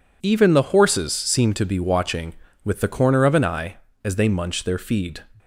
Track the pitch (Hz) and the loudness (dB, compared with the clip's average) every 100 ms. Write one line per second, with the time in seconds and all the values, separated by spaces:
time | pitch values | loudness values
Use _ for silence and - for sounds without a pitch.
0 | _ _ 196 214 202 151 - 196 202 - | _ _ -2 4 6 4 4 4 4 2
1 | 78 - - - 113 104 98 95 87 90 | -4 -6 -2 0 0 0 -2 -2 0 0
2 | 90 85 82 - - _ 104 95 104 - | 0 -6 -10 -16 -20 _ -8 -4 -4 0
3 | 131 135 135 156 98 80 82 - _ _ | 0 2 2 2 -2 -4 -10 -14 _ _
4 | 107 95 110 92 87 - - 90 - 110 | -6 -2 0 0 -4 -6 -6 -6 -4 -6
5 | 87 76 - - | -6 -12 -20 -20